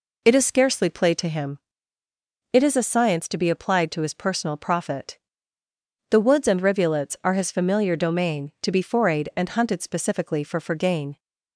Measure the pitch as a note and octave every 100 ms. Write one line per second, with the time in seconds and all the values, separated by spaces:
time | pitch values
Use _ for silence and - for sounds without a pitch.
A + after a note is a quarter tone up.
0 | _ _ A#3 C4 - B3+ C4 - F3 -
1 | F3 E3 E3+ D#3 C#3 C#3+ _ _ _ _
2 | _ _ _ _ _ B3 C#4+ C#4 - A#3
3 | A#3 E3 - D#3+ E3+ D#3+ - F#3 E3 -
4 | D#3 - G3 F3+ D#3+ D3 - F3 - C3+
5 | - - _ _ _ _ _ _ _ _
6 | _ A3 G#3+ D4 B3 F#3 F#3+ G3+ E3+ D3+
7 | C#3 - F#3 F#3+ F3+ - F3+ G#3 G3 D#3+
8 | E3+ E3+ F3+ D3 C#3+ _ - F#3 - A#3
9 | G#3 D3+ D3+ - F3+ A#3 A#3 F#3 - E3+
10 | - G3 E3 D#3 D3 E3+ - D#3+ F#3 E3+
11 | C#3+ C#3+ _ _ _